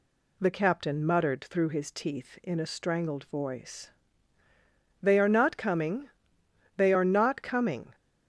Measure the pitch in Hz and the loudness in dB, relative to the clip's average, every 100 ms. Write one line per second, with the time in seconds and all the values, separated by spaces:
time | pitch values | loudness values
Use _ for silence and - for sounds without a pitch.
0 | _ _ _ _ 185 180 196 170 156 147 | _ _ _ _ -2 2 2 2 -2 -2
1 | 151 170 160 131 - 180 160 151 143 - | 2 2 2 -2 -4 -2 -2 -2 -6 -8
2 | 165 143 - - - 170 160 - 175 170 | -8 -8 -12 -16 -6 -6 -6 -6 -4 -2
3 | 165 143 - 147 139 127 - - - _ | -2 -6 -8 -6 -6 -8 -12 -18 -20 _
4 | _ _ _ _ _ _ _ _ _ _ | _ _ _ _ _ _ _ _ _ _
5 | 190 202 202 220 285 - 220 170 156 226 | 4 4 6 4 2 0 -2 -2 -2 -4
6 | 285 _ _ _ _ _ _ - 190 185 | -10 _ _ _ _ _ _ 0 4 4
7 | 185 196 233 269 - 247 233 120 - _ | 4 4 2 0 -4 -2 -2 -4 -10 _
8 | _ _ | _ _